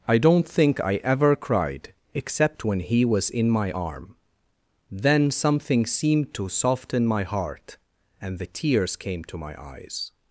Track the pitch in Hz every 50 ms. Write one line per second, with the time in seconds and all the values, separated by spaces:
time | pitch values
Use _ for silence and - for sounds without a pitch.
0 | _ - 117 117 123 160 175 175 165 - - - 156 143 135 - - 95 98 -
1 | - 123 135 135 147 147 143 - - - 120 98 82 73 69 - - - _ _
2 | _ _ _ 143 - - - - 151 156 - - - 110 101 92 85 87 113 120
3 | 123 120 110 98 92 - - 120 113 117 113 110 104 95 - 92 87 82 73 67
4 | 71 95 - _ _ _ _ _ _ _ _ _ _ _ _ _ _ _ 98 95
5 | 110 139 147 147 147 143 135 - - 151 147 143 - - 135 120 113 - - -
6 | - 151 151 151 147 - - - 98 95 - - - 127 131 123 - - - 123
7 | 117 117 110 104 95 85 101 101 90 78 71 - _ - - _ _ _ _ _
8 | _ _ _ _ 107 95 95 87 92 - _ - - 151 131 110 92 90 - _
9 | - 101 92 85 80 - - 85 76 76 73 - 73 71 - - - - - -
10 | - - _ _ _ _